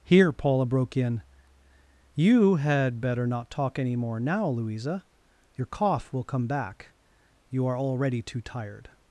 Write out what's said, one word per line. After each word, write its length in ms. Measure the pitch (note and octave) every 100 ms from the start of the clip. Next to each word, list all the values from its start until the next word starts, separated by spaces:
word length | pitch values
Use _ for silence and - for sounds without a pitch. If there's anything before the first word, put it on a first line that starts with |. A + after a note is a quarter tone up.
Here 280 | - F3+ F#3
Paula 340 | C3 D3 C3
broke 320 | B2+ C3 B2+ C3
in: 240 | B2 A#2 - - _ _ _ _ _ _ _
"You 400 | - F3+ A#3+ G3
had 460 | F3 D3 C#3+ C3 A#2
better 260 | B2+ A#2+ A#2+
not 240 | B2 A#2
talk 280 | - C3+ C3+
any 160 | B2+
more 240 | A#2+ A#2 A2+
now, 280 | B2+ G3 F#3+
Louisa. 540 | A#2+ A2 A2 B2+ F#3+ _ _ _ _ _
Your 120 | - C3
cough 440 | - G#3 C#3+ -
will 120 | C3
come 240 | - C3+ A#2
back 400 | C#3 G2+ - - _ _ _ _ _ _
you 140 | C3 B2+
are 100 | B2
already 440 | C3+ C3 C3+ A#2+
too 180 | - B2
tired." 500 | - B2 G#2 G#2 A#2 _ _